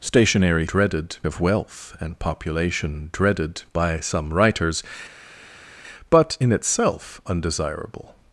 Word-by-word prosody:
Stationary 95 -9 +4
dreaded 85 -3 -1
of - - -4
wealth - - -2
and 80 +1 -10
population 80 -2 -4
dreaded 90 -5 -1
by 85 -1 0
some 80 -1 -4
writers, 85 -5 +2 1.3
but 160 -1 +5
in 125 -4 +2
itself 100 - 0
undesirable. 85 -3 -5
85 Hz, 100 wpm, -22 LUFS, 80-100 Hz, 1.3 s, but